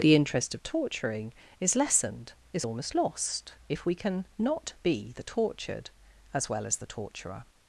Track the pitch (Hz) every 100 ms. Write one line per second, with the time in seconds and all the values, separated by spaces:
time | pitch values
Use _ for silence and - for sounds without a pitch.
0 | 156 151 143 131 - - - 330 285 -
1 | 117 107 110 - - - 185 247 285 -
2 | 107 120 120 - - 175 113 113 - 330
3 | 330 - - - - - - 147 - 175
4 | 208 185 190 - 233 320 - - 180 120
5 | 110 123 - - 220 - - 107 - -
6 | - - - 139 - 107 107 - 101 -
7 | 101 - 92 98 120 _